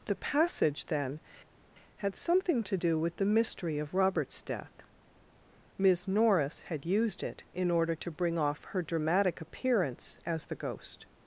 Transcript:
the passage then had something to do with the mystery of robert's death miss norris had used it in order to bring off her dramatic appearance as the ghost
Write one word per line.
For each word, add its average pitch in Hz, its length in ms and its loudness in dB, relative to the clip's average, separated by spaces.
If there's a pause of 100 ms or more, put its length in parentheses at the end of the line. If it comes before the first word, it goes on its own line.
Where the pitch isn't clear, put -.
the 196 100 0
passage 285 720 0
then 143 340 -2 (760)
had 196 180 -2
something 339 480 2
to - 120 -2
do 165 240 2
with 170 180 -2
the 196 100 0
mystery 208 500 0
of 147 160 -4
robert's 180 480 0
death - 400 -8 (960)
miss 190 320 2
norris 190 540 2
had 151 240 -6
used 208 360 0
it 120 200 -6 (100)
in 180 180 0
order 165 260 2
to - 140 -6
bring 170 280 0
off 147 260 0
her 185 160 -2
dramatic 170 640 0
appearance 190 840 -2
as 165 220 -2
the 156 100 -6
ghost - 480 -8 (220)